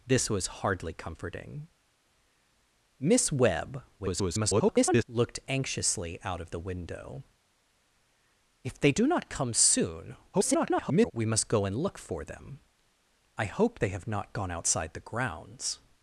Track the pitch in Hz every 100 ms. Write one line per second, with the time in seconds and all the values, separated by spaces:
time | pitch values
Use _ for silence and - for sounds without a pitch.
0 | - 131 - 104 - - 104 92 82 -
1 | - 80 87 - - 139 156 _ _ _
2 | _ _ _ _ _ _ _ _ _ _
3 | 135 247 - 139 120 80 - 131 - _
4 | 95 87 95 - 87 101 214 - 262 330
5 | - 117 120 - - 135 131 - - -
6 | 85 90 98 85 85 87 90 90 80 92
7 | - 139 - _ _ _ _ _ _ _
8 | _ _ _ _ _ _ 123 - 151 143
9 | 254 339 - - 127 113 - - 127 82
10 | 98 131 _ 185 - 339 - 349 - 160
11 | 233 113 110 110 - 110 98 104 185 -
12 | - 82 76 - 76 139 _ _ _ _
13 | _ _ _ - 107 - 226 - 107 92
14 | 113 104 - 113 95 85 - - 80 -
15 | - 113 123 78 95 123 - - _ _